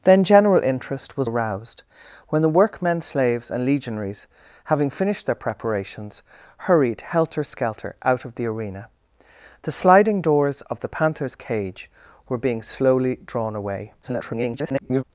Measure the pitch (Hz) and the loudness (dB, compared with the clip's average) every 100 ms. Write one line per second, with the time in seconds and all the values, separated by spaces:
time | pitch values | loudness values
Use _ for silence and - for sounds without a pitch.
0 | - 196 190 202 208 180 131 131 - 135 | 8 6 8 6 8 4 2 -2 -6 -8
1 | - - 123 117 110 101 113 - _ - | -8 -4 -2 -2 -4 -6 -10 -16 _ -20
2 | - - _ 156 160 160 214 - 180 170 | -20 -20 _ 0 4 4 2 2 -2 0
3 | - 143 123 120 - 123 127 143 123 107 | -2 0 0 0 -4 -2 0 0 -2 -6
4 | 101 104 - _ - - - 147 143 - | -6 -8 -14 _ -20 -20 -2 0 0 0
5 | 196 202 - 120 - 107 117 104 98 - | -2 -2 -4 -4 -6 -6 -4 -4 -6 -12
6 | 104 - _ - - _ - 170 127 107 | -14 -16 _ -20 -20 _ 2 4 4 -2
7 | - 170 160 - 147 - 117 107 92 - | -2 0 0 -2 -4 -2 -4 -4 -12 -4
8 | 127 127 127 117 117 110 104 95 - _ | -2 0 -4 -6 -6 -4 -8 -10 -16 _
9 | _ _ - - - - - - 185 190 | _ _ -20 -20 -20 -10 -2 2 6 6
10 | 214 202 160 147 143 139 - 120 123 - | 6 2 2 2 2 -4 -10 -8 -8 -2
11 | 156 156 135 - - 113 98 - - _ | -2 -2 -8 -8 -6 -4 -4 -10 -20 _
12 | - - _ 123 127 113 107 - 131 131 | -20 -20 _ -4 -2 -2 -6 0 2 4
13 | 127 127 - 120 110 107 101 98 104 _ | 0 -4 -6 -4 -4 -4 -6 -8 -10 _
14 | - 170 - 113 - 233 - 269 - 262 | -8 -8 -6 -6 -4 -4 -4 -6 -2 -2
15 | 262 | -2